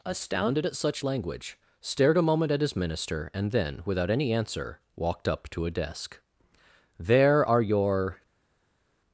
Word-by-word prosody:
astounded 150 +5 -1
at - - -3
such 150 -2 -2
language, 130 -10 -5 0.2
stared 150 +5 +3
a - - +5
moment 160 -1 +2
at 145 +1 0
his 145 -6 -1
minister, 80 -3 -4
and 100 +2 -3
then, 75 -6 -1
without 90 -3 -1
any 140 -5 +1
answer, 115 -1 -4 0.2
walked - - -4
up - - -3
to 85 -1 -5
a - - -2
desk. 85 - -7 0.8
"There 135 - +6
are 120 +1 +4
your 100 -3 0
115 Hz, 150 wpm, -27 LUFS, 95-145 Hz, 0.8 s, There